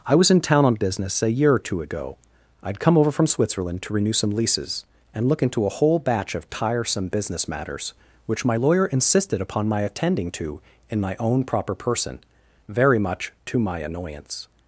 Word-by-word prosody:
I 140 - +3
was 185 +4 +7
in 180 -2 +7
town 145 -4 +5
on 125 - +5
business 100 -2 -2
a 115 0 +2
year 145 +4 +4
or 120 - +3
two 90 -4 -5
ago. 75 - -9 0.5
I'd 100 +2 -7
come 165 +1 +5
over 150 0 +5
from 160 +3 +2
Switzerland 95 - -1
to - - -8
renew 105 +1 0
some 110 -1 +2
leases, 115 +2 0 0.3
and 115 +4 0
look 155 -1 +1
into 125 -5 0
a - - -2
whole 155 +3 +3
batch 115 - -2
of - - -8
tiresome 110 -4 -2
business 95 -3 -3
matters, - - -7 0.3
which 110 +3 -3
my 120 -2 +2
lawyer 160 +11 +3
insisted 140 - +2
upon 105 +3 -3
my 105 -1 0
attending 125 - -2
to 80 -4 -8 0.3
in 110 -2 -2
my 95 -1 -4
own 120 +3 +1
proper 130 - -3
person, 115 - -3 0.5
very 125 +3 +4
much 90 -4 -4
to 125 - -1
my 90 -7 -2
annoyance. 75 -5 -9
110 Hz, 195 wpm, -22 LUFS, 95-135 Hz, 0.5 s, was